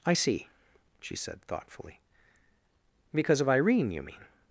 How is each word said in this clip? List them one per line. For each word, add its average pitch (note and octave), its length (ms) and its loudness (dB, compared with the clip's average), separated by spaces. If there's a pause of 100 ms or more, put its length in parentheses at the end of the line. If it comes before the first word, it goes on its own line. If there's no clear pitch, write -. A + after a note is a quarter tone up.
I F3 100 4
see," B2+ 340 0 (540)
she - 140 -14
said - 260 -12
thoughtfully." - 600 -14 (1120)
Because D3+ 260 2
of C3+ 80 2
Irene, D3 420 2
you D2+ 120 -8
mean." - 220 -18 (260)